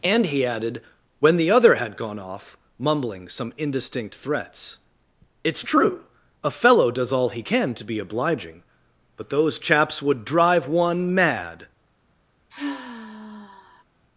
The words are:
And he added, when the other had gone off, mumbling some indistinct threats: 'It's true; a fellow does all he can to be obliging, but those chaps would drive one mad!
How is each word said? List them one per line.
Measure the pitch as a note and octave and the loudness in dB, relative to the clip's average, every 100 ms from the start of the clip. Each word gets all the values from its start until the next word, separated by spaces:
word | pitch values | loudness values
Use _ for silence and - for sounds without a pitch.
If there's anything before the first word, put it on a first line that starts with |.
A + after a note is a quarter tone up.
And | F3 A3+ F#3 | 2 2 2
he | C#3+ | 0
added, | B2 A2+ A#2 A#2+ - _ _ _ | -2 -2 -6 -8 -16 _ _ _
when | D3 F3 | 4 4
the | E3 | 4
other | A#3 A3 | 6 6
had | A#2+ A#2 - | 6 -2 -8
gone | A2+ G#2 | -8 -8
off, | F#2 F#2+ - - _ - | -10 -12 -14 -20 _ -4
mumbling | C#3 D3+ B2 F#2+ F2+ | -2 -2 -4 -8 -8
some | - A#2 C3 | -6 -6 -6
indistinct | D3+ C3 - C3 G#2 | -6 -4 -4 -6 -8
threats: | - B2+ C#3+ F2 - - - _ _ _ _ _ _ | -12 -6 -6 -4 -8 -8 -10 _ _ _ _ _ _
'It's | E3 D#3+ | -2 0
true; | - D#4 F4+ - - _ _ _ | 2 4 2 -2 -16 _ _ _
a | D3 | -6
fellow | - A#3+ A#3 B2+ | 2 6 6 4
does | A#2 A#2 | 0 0
all | C3 B2 | 0 0
he | A2+ | -2
can | - B3 F3 | -2 0 0
to | A#2 | -4
be | G#2+ A2 | -6 -6
obliging, | F#2 A2 D3+ C#3+ F2 E2 _ _ _ _ _ - | -4 -2 -2 -2 -6 -16 _ _ _ _ _ -16
but | G#2+ | -2
those | C#3 D#3 - | 0 2 0
chaps | - D3+ D3+ - | 2 4 4 0
would | C#3+ C3 | 0 -2
drive | G#2+ D#3+ E3+ F3 B2+ | 0 2 4 2 2
one | E3+ F3 F3 F3+ F#3 | 0 0 0 0 2
mad! | E3+ A2 E2+ E2 - _ _ _ _ _ _ _ _ - C#4+ C4+ B3+ A#3 A3 G#3+ G#3+ G#3+ G3 F#3+ F#3+ - _ _ _ | 2 0 -8 -14 -20 _ _ _ _ _ _ _ _ -8 -8 -8 -12 -14 -16 -16 -16 -16 -18 -20 -20 -20 _ _ _